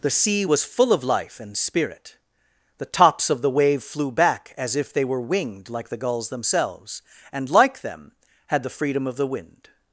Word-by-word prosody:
The 145 - 0
sea 205 - +3
was 150 -6 +3
full 245 -2 +3
of 150 - 0
life 130 - -2
and 105 -3 -10
spirit, - - -3 0.6
the - - -8
tops - - +5
of - - 0
the 140 - +2
wave 145 -1 +2
flew 145 +1 -5
back 170 +8 +1
as 130 +1 -3
if 145 - -3
they - - +1
were 130 0 -2
winged 120 - -4
like 115 -1 -8
the - - -7
gulls 120 -3 -4
themselves, 125 -3 -2 0.3
and 135 -1 -6
like 260 - +5
them 75 -2 -11 0.3
had - - 0
the - - -6
freedom 140 -2 -3
of 130 -1 -6
the 140 -1 0
wind. 130 -11 -10
135 Hz, 200 wpm, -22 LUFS, 120-145 Hz, 0.6 s, tops